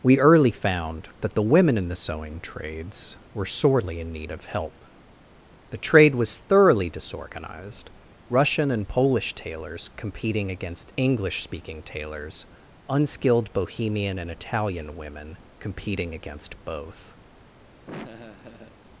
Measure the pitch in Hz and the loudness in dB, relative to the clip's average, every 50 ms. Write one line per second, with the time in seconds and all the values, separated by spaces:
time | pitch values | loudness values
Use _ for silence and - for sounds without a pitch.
0 | - 127 135 135 131 151 170 156 143 120 104 - - 101 90 87 82 80 82 80 | 8 6 6 8 8 8 8 8 8 4 2 0 0 0 0 0 -2 -4 -8 -10
1 | - - - - - 104 - 110 104 110 139 180 190 156 123 104 90 87 87 - | -12 -14 -10 -6 -6 -2 0 0 2 6 6 6 6 6 4 2 0 -2 -4 -6
2 | - - 78 78 78 78 78 85 - - - - 78 78 78 80 80 95 - - | -4 -6 -6 -6 -8 -10 -10 -12 -12 -12 -12 -12 -10 -10 -10 -10 -10 -8 -8 -8
3 | - - - - - - - 107 95 - - - - 143 135 127 101 90 85 85 | -8 -8 -10 -16 -20 -10 -6 -6 -2 -2 0 2 2 4 4 2 0 -2 -8 -8
4 | 82 82 82 80 78 80 80 78 - - - 101 82 78 - - - - - - | -8 -8 -8 -10 -10 -10 -10 -12 -12 -8 -6 -6 -6 -6 -10 -16 -20 -20 -20 -20
5 | - - - - - - - - - - - - - - - 101 - - - 156 | -20 -20 -20 -20 -20 -20 -20 -20 -20 -20 -20 -20 -16 -14 -10 -6 -2 6 8 10
6 | 151 151 135 120 117 - - - - - 196 196 196 180 131 101 92 85 - 85 | 10 10 6 4 2 2 0 -2 0 4 6 8 8 8 6 4 2 -2 -4 -6
7 | - - - 78 73 - - 80 80 - - 80 92 104 117 - - - - - | -6 -6 -6 -10 -12 -12 -12 -14 -12 -12 -14 -14 -14 -14 -14 -14 -16 -16 -18 -20
8 | - - - - - - 120 127 143 - - - 151 139 127 110 98 - - 127 | -20 -20 -20 -20 -8 0 2 2 2 4 2 0 0 0 0 -2 -2 -2 2 2
9 | 131 139 131 107 - - - - - 90 80 80 80 78 82 85 - - - - | 4 4 4 2 0 -4 -8 -8 -8 -8 -10 -10 -10 -10 -8 -8 -8 -10 -10 -8
10 | - 104 - - - 113 101 107 101 95 92 90 - 87 87 - - - - - | -10 -10 -8 -6 -4 -4 -2 -2 -4 -4 -6 -8 -8 -8 -6 -6 -8 -6 -4 0
11 | 131 131 135 107 98 90 - - - - - 82 - - 80 78 76 - - 78 | 0 2 2 0 -2 -4 -4 -4 -6 -6 -8 -12 -10 -12 -14 -12 -14 -10 -10 -10
12 | 76 76 76 76 73 78 - - - - - - - - - - - - 131 143 | -10 -8 -10 -10 -10 -10 -10 -10 -12 -12 -18 -20 -20 -20 -20 -20 -8 -2 0 2
13 | 147 143 - - - 131 120 117 110 - - 101 90 - - - 113 107 107 104 | 2 2 0 0 2 4 4 4 2 0 -4 -4 -4 -4 -4 -4 -4 -2 -2 -2
14 | 101 98 95 92 85 85 82 - - - - 110 107 104 90 85 76 76 76 82 | -2 -2 -4 -6 -6 -8 -8 -10 -8 -4 -4 -2 -2 -2 -4 -6 -10 -10 -12 -12
15 | 76 76 71 76 76 78 82 - - - - - - 107 92 - - 107 98 92 | -12 -12 -14 -14 -14 -16 -16 -18 -20 -20 -20 -12 -10 -8 -8 -6 -4 -4 -2 -2
16 | 90 85 80 80 - - 73 73 - - - - - 85 82 76 71 82 - - | -4 -6 -8 -10 -12 -12 -12 -10 -10 -10 -10 -10 -10 -10 -8 -8 -10 -12 -16 -18
17 | - - - - - - - - - - - - - - - - - - - - | -20 -20 -20 -20 -20 -20 -20 -20 -20 -20 -20 -20 -20 -20 -20 -20 -18 -14 -14 -14
18 | - 117 113 113 120 110 104 - - 117 113 110 110 110 - - _ - - - | -14 -14 -16 -18 -18 -18 -20 -20 -20 -20 -20 -20 -20 -20 -20 -20 _ -20 -20 -20